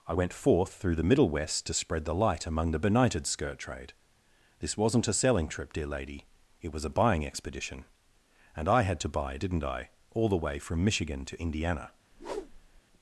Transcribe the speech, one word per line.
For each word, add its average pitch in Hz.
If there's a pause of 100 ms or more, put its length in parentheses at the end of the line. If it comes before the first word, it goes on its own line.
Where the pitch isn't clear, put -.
I 85
went 90
forth 95
through 85
the 80
Middle 127
West 73
to 82
spread 80
the 80
light 95
among 82
the 78
benighted 104
skirt 71
trade. - (680)
This -
wasn't 110
a 104
selling 98
trip, -
dear 76
lady. 71 (340)
It 76
was 76
a 73
buying 87
expedition. - (680)
And 80
I 117
had 90
to -
buy, 69
didn't 87
I? 62 (200)
all 113
the 95
way 73
from 82
Michigan 71
to -
Indiana." 82 (1080)